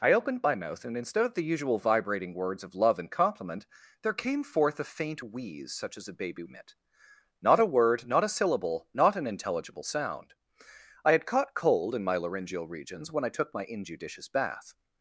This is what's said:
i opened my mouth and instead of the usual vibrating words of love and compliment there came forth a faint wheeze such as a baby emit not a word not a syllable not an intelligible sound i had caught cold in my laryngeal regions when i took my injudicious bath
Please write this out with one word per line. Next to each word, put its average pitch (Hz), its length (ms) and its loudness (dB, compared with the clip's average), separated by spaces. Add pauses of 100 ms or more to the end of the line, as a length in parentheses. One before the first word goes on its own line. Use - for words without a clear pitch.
i 139 100 6
opened 247 280 0
my 147 140 2
mouth 90 280 -8
and 120 140 -6
instead 120 280 0
of 240 100 -6
the 180 80 -2
usual 143 340 0
vibrating 101 560 0
words 92 300 -4
of 92 100 -14
love 101 240 4
and 87 140 -8
compliment 175 560 -2 (340)
there 220 140 -2
came 277 280 -4
forth 151 360 2
a 147 40 -4
faint 151 400 -6
wheeze 104 520 -10
such - 240 -10
as 104 100 -14
a 98 60 -12
baby 87 320 -8
emit - 320 -18 (680)
not 127 200 6
a 226 60 6
word 120 420 4
not 139 160 4
a 214 40 -2
syllable 95 640 0
not 160 220 4
an 160 140 -4
intelligible 92 560 -6
sound 120 500 -6 (680)
i 151 80 8
had 160 140 2
caught - 280 0
cold 113 400 2
in 110 80 -2
my 92 140 2
laryngeal 90 500 -4
regions 85 460 -12
when 147 120 -2
i 120 40 -2
took - 260 -4
my 101 100 -6
injudicious 87 640 -12
bath - 460 -6 (260)